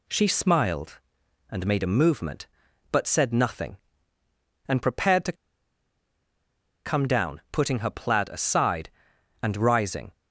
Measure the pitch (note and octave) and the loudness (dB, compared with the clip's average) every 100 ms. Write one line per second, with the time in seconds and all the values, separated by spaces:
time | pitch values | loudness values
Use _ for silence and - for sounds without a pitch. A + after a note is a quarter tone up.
0 | _ - G#3 - - E3 G#2+ D#2 - - | _ 0 2 2 2 2 2 -2 -6 -16
1 | _ _ _ _ _ G2+ F2+ G2+ F2+ G#2+ | _ _ _ _ _ -4 0 0 2 2
2 | E3+ C#3+ D#2 - - _ _ _ _ C#3+ | 2 0 -6 -8 -16 _ _ _ _ -2
3 | - - B2+ A#2 B2 - C2 - _ _ | 0 0 2 2 0 -2 -10 -10 _ _
4 | _ _ _ _ _ _ - C3 E3+ - | _ _ _ _ _ _ -2 0 0 0
5 | G3 F#3 F#3 - _ _ _ _ _ _ | 2 2 0 -8 _ _ _ _ _ _
6 | _ _ _ _ _ _ _ _ - D3 | _ _ _ _ _ _ _ _ -4 0
7 | C3+ B2 F2 C2+ _ - C#3+ B2 G#2+ - | 2 0 0 -6 _ -2 0 0 -4 -6
8 | - G#2+ G2+ - - E3+ B2 E2+ D#2+ _ | 0 0 0 -6 -2 0 0 -2 -8 _
9 | _ _ _ _ A2 G2+ A#2 A#2+ G2+ D#2 | _ _ _ _ -4 2 2 2 0 -6
10 | G#1 _ _ | -10 _ _